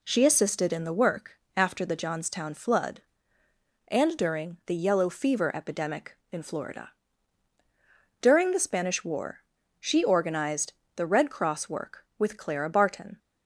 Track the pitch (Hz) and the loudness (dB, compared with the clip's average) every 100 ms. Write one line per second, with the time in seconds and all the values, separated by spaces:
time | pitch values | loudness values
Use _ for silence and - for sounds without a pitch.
0 | - 240 277 - 202 - 180 165 165 170 | 0 4 6 6 2 0 -2 -2 -4 2
1 | 240 - - _ _ - 185 - 180 160 | 2 2 -12 _ _ 0 0 -2 -4 -4
2 | 165 165 165 - 156 147 - 220 67 - | -4 -4 -6 -6 -8 -6 0 0 0 -10
3 | _ _ _ _ _ _ _ _ _ 233 | _ _ _ _ _ _ _ _ _ 0
4 | 320 320 170 160 165 170 - 175 180 196 | 0 0 -2 -2 -8 -12 -6 -2 2 2
5 | 180 - 269 247 165 156 - 151 151 147 | 2 0 0 2 0 -2 -8 -6 -6 -6
6 | - _ _ 170 151 156 - - - _ | -12 _ _ -12 -8 -8 -6 -10 -14 _
7 | _ _ _ _ _ _ _ _ _ _ | _ _ _ _ _ _ _ _ _ _
8 | _ _ 240 311 370 370 - 185 180 180 | _ _ 6 6 4 -2 -2 -2 -2 -4
9 | 175 147 - - _ _ _ _ - 302 | -4 -6 -6 -12 _ _ _ _ 0 2
10 | 233 180 165 160 151 151 - _ _ - | 4 2 2 -2 -2 -4 -6 _ _ -8
11 | 170 208 294 - 165 151 - 160 - - | 2 2 2 0 -2 -2 -6 -8 -8 -16
12 | _ _ 214 214 - 147 156 202 202 - | _ _ -4 -4 -6 -4 0 4 4 2
13 | - - _ _ | -16 -18 _ _